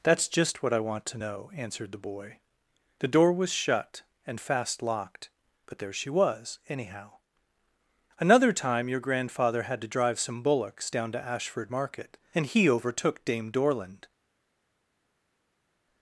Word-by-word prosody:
"That's 165 0 +5
just 165 -1 +1
what 120 - +1
I 115 - +3
want 110 -1 -5
to 125 - -5
know," 105 -2 -8
answered 115 -5 -8
the 110 - -12
boy. 100 +2 -11 0.6
"The 135 - 0
door 165 +5 +7
was 180 0 -1
shut - - -1 0.2
and - - -8
fast - - -2
locked; 110 -5 -5 0.4
but - - -15
there 100 -1 -8
she 135 - -4
was, 140 - +1
anyhow. 105 - -9 1.1
Another 230 +6 +8
time 125 -6 0
your 130 0 -2
grandfather 125 -2 0
had 130 0 -5
to 115 - -7
drive 120 0 0
some 120 -1 -3
bullocks 145 -1 0
down 115 -2 -3
to 120 - -4
Ashford 120 -1 -6
market, 130 0 -6 0.2
and 165 -4 +1
he 210 +3 +5
overtook 120 0 0
Dame 115 -1 -3
Dorland. 115 -8 -1
120 Hz, 150 wpm, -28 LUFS, 110-140 Hz, 1.1 s, Another